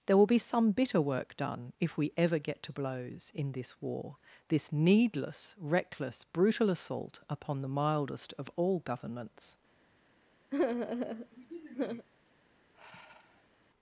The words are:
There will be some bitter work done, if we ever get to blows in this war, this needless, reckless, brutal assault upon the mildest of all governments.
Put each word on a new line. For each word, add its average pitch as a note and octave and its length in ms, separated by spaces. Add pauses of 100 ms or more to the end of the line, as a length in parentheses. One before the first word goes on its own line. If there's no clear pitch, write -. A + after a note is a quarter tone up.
There G3 100
will G3+ 100
be A#3 120
some A3+ 320
bitter A#3 280
work C#3 380
done, B2+ 420
if E3 160
we D3+ 220
ever E3+ 220
get - 240
to C#3+ 100
blows C3 640
in C#3 160
this B2+ 280
war, B2+ 380 (300)
this - 240
needless, D#3+ 880
reckless, D3+ 640
brutal G#3 480
assault B2 480 (100)
upon C#3 320
the C3+ 140
mildest C#3+ 640
of C#3 160
all F3+ 240
governments. B2 800 (4000)